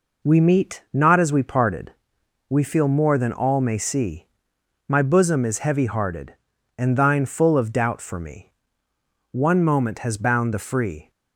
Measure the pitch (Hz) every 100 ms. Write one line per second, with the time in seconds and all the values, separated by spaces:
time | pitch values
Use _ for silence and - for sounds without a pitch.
0 | _ _ 143 160 165 185 - - _ 131
1 | 156 175 160 143 123 135 117 78 - _
2 | _ _ _ _ _ 143 139 160 143 139
3 | 151 143 120 - 131 135 127 107 - 139
4 | 107 80 _ _ _ _ _ _ - 139
5 | 135 180 170 151 117 107 151 143 120 107
6 | 98 80 69 _ _ _ _ - 127 127
7 | 139 143 135 - 165 151 113 120 117 -
8 | - 90 80 69 - _ _ _ _ _
9 | _ _ _ 127 147 180 165 147 117 -
10 | 120 104 120 120 117 104 - 131 110 78
11 | - _ _